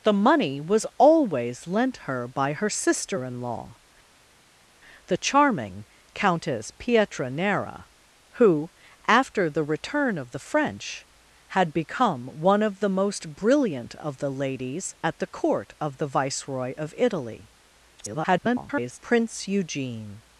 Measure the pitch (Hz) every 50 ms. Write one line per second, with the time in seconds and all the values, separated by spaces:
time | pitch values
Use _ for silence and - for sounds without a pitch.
0 | - 220 208 196 202 254 330 311 208 143 135 139 151 165 208 220 - - _ -
1 | 233 302 320 330 285 208 156 123 120 120 123 - - 170 180 214 254 262 240 -
2 | - - 135 127 120 120 - 143 135 143 147 - 208 208 - - - 339 311 -
3 | - - - 131 127 127 123 123 123 123 113 - 127 - 117 _ _ _ _ _
4 | _ _ _ _ _ _ _ _ _ _ _ _ _ _ _ _ - - - -
5 | _ - 185 - - - - 285 294 285 220 143 110 98 90 101 101 _ _ _
6 | _ _ _ - - 196 170 165 - 165 131 107 113 - _ _ - - 240 220
7 | 208 - - - 143 123 131 151 185 208 190 147 107 98 113 - - _ _ _
8 | _ _ _ _ _ _ - - 240 202 165 147 151 170 _ _ - - - _
9 | _ - 208 233 269 - - 226 180 156 143 160 151 143 156 - - - - 294
10 | 285 254 202 156 131 123 - 143 - - - 302 302 - 98 104 - - - -
11 | - _ _ _ _ _ _ _ _ _ - 196 185 160 - 170 156 - - -
12 | 254 214 160 123 120 131 - 151 160 190 202 208 220 214 190 - 214 202 190 190
13 | 196 208 190 - - 160 147 - 190 226 277 302 269 202 147 127 117 120 - -
14 | - 151 135 - 147 139 135 131 139 135 135 123 131 127 131 175 - - - _
15 | - 165 - _ 208 - - - - 320 240 131 98 _ - _ 151 151 131 -
16 | 160 139 135 151 135 139 - - - - 135 131 127 127 139 - - - - -
17 | 247 240 - 165 123 113 107 - 104 _ _ _ _ _ _ _ _ _ _ -
18 | - - - 151 160 - 185 180 - 220 247 - 135 - - 285 240 247 - -
19 | - - 240 233 226 220 - - - - 196 202 190 156 - 151 131 127 117 113
20 | 110 104 101 110 _ _ _